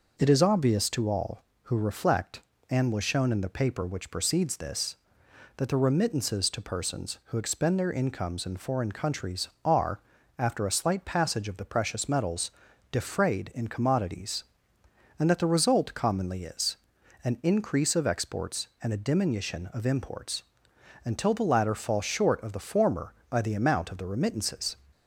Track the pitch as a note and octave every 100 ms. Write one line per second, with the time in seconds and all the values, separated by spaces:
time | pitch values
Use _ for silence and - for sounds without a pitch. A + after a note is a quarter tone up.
0 | _ - C3+ C#3 F3+ G#3 C3+ G#2 - -
1 | G#2+ G2+ - - _ _ - A#2 G#2+ -
2 | F#3 G2 - - _ _ _ B2+ B2+ G#2
3 | - C#3+ B2+ G#2+ F#2+ - C3 - F2+ F#2+
4 | - - - E3 D#3+ - D#2 C#2 - -
5 | _ _ _ - - - C3 C3+ C3 D3
6 | A#3 D3+ - G#2 - - - F#2+ G2 -
7 | F#2 - - A2+ A2 - D#3 F#3 F3+ B2+
8 | C3 - F2 F2 F#2 F#2 - C3 A2+ -
9 | - - F#2 F#2 - _ D#3 D#3 - -
10 | _ _ _ - A#2+ - G2+ - E3 F#3+
11 | - F3 E3 A2+ G#2 F#2+ - A#2 G#2+ -
12 | - C#3 F#2+ E2+ - _ - _ _ B2
13 | - - G3 G2 G2 - A2+ - B2 C3
14 | F#2 - F#2+ - - _ _ _ _ _
15 | _ - D#3 F3 E3 E3 D3+ B3 - -
16 | A#2 G2 F2+ F#2 E2+ - - - _ _
17 | _ - B2+ A#2 E3 G#3 G#3 C#3 D3+ F3
18 | C3+ F2 - G2 F2+ - - _ A#2+ G#2
19 | G#2 E3+ F#3+ G#2+ - E2 F2+ A#2 A#2 C3+
20 | - - - - _ _ _ _ - -
21 | A#2+ G#2+ G3+ A3+ G#3 A#2 G#2+ G#2+ - G#2+
22 | - - G3 A2 A2 G2+ - G3+ A3 F2
23 | E2 _ _ A#2+ A2 G2+ B2+ A2 - F#2
24 | F#2 G#2 G#3 G#2+ - - - - _ _